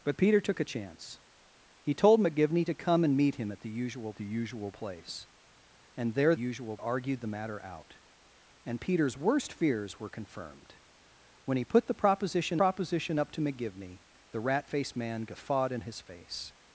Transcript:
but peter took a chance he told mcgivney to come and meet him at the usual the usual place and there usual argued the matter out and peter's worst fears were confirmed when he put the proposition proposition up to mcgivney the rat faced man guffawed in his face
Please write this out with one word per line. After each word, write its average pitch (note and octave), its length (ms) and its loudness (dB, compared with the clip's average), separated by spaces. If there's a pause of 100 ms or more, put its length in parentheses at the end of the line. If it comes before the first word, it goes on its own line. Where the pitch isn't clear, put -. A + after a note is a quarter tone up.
but - 140 -2
peter G#2+ 240 6
took - 180 -2
a - 60 0
chance - 540 -10 (600)
he D3 140 -2
told G#3+ 260 8
mcgivney D#3+ 460 2
to E3 80 -2
come E3+ 300 2
and C#3+ 120 4
meet C#3+ 200 4
him G#2 160 -4
at G2 80 -10
the A2+ 100 -10
usual A2+ 460 -6
the G#2+ 100 -8
usual G#2+ 500 -6
place F2+ 540 -10 (680)
and A#2 200 -2
there D3+ 200 4
usual A#2 460 -4
argued B2+ 420 -2
the A#2 80 -6
matter G#2+ 340 -6
out F2 340 -14 (720)
and A#2+ 140 -6
peter's D#3 380 2
worst A3+ 340 2
fears A2+ 480 0
were G#2 100 -8
confirmed D#2+ 680 -12 (680)
when C3 140 2
he A#2+ 80 0
put - 220 4
the - 160 0
proposition F3+ 580 2
proposition E3+ 600 0
up D3 140 -2
to - 80 -4
mcgivney G2+ 580 -6 (320)
the A#2 80 -4
rat C3 280 0
faced C#3+ 280 -4
man A2+ 260 -4
guffawed C3 500 -2
in A#2+ 100 -6
his G#2+ 200 -12
face - 500 -14 (220)